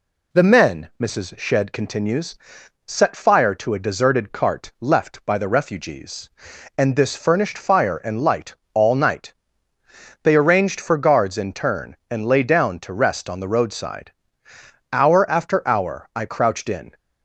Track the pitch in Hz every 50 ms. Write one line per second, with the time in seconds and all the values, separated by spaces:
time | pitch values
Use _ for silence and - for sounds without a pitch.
0 | _ _ _ _ _ _ _ 175 180 190 233 247 190 123 90 78 - - _ _
1 | 120 107 - 110 95 - - - - - 127 107 101 98 - - 110 - - 107
2 | 104 104 113 147 170 - - _ _ - - - - - _ _ _ - - -
3 | 202 - - - - 214 208 175 127 104 95 - - 127 107 98 95 110 98 92
4 | 127 131 135 123 104 - - - - 104 82 - - - _ _ 117 131 160 120
5 | - - - - _ - 104 101 101 95 107 139 143 - 107 85 - 85 73 67
6 | - - - - - _ _ _ - - - - - - _ - 139 135 127 143
7 | 139 127 - - - 165 165 190 208 - - - - - 190 185 131 98 82 78
8 | - 113 110 110 143 160 113 82 78 - - _ _ _ _ 110 107 110 127 135
9 | 151 123 85 - - - _ _ _ _ _ _ _ _ _ _ _ _ - -
10 | - - - _ _ 160 151 151 143 160 175 190 196 185 - - - - 170 147
11 | 135 156 147 123 104 95 95 107 98 98 - - - 131 104 85 62 58 - _
12 | _ _ 120 110 107 117 131 139 131 117 156 170 143 113 90 85 - - 92 101
13 | 127 104 - - - - 90 92 95 95 107 117 120 104 - - - 67 50 50
14 | - - _ _ _ _ _ _ _ - - - - - _ _ _ _ - 127
15 | 135 151 170 185 202 - 147 170 - - 196 - - - 117 104 92 82 65 -
16 | - _ _ 113 110 - - - 123 113 107 - - - 98 82 60 57 _ _
17 | _ _ _ _